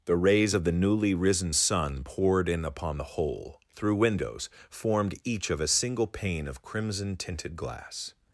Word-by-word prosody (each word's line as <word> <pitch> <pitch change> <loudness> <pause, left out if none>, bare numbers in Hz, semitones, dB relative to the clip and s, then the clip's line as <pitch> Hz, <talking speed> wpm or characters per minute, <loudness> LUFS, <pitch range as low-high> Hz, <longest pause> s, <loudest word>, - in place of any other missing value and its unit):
The 85 - +3
rays 100 +4 +5
of 105 -4 +2
the 85 - +2
newly 100 +4 +3
risen 90 -2 +2
sun 70 -2 +3
poured 95 -1 +1
in 85 -1 -1
upon 80 -3 -6
the 75 - -6
whole, - - -5
through 105 0 0
windows, 105 -2 0 0.2
formed 105 -4 -1
each 110 -7 -3
of - - -1
a - - 0
single 120 -2 +3
pane 85 -9 -5
of 65 0 -11
crimson 100 -3 -4
tinted 85 -2 -7
glass. 80 - -9
95 Hz, 175 wpm, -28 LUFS, 85-105 Hz, 0.2 s, rays